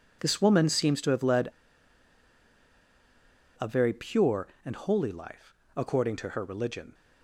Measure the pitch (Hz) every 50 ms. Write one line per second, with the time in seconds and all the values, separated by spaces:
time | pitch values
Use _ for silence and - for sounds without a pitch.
0 | _ _ _ _ - 156 - - 196 214 214 170 160 156 - - - 151 143 143
1 | - 147 135 123 131 127 123 123 123 - _ _ _ _ _ _ _ _ _ _
2 | _ _ _ _ _ _ _ _ _ _ _ _ _ _ _ _ _ _ _ _
3 | _ _ _ _ _ _ _ _ _ _ _ _ 127 113 117 131 123 117 110 -
4 | - - - 226 196 135 107 98 92 - _ _ _ 135 113 - - - 208 208
5 | 156 107 87 85 82 - - - - - _ _ _ _ _ 151 123 - - 131
6 | 120 117 107 - - 95 - - 98 92 95 104 120 117 - 92 80 - - _
7 | _ _ _ _